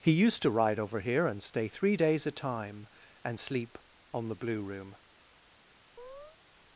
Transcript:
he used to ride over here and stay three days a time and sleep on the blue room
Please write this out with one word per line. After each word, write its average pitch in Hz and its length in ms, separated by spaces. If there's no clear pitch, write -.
he 165 100
used 196 300
to - 80
ride 110 300
over 107 200
here 123 280
and 101 140
stay 113 260
three 196 320
days 156 280
a 135 60
time 104 560
and 117 160
sleep 120 400
on 117 140
the 110 80
blue 113 260
room 98 340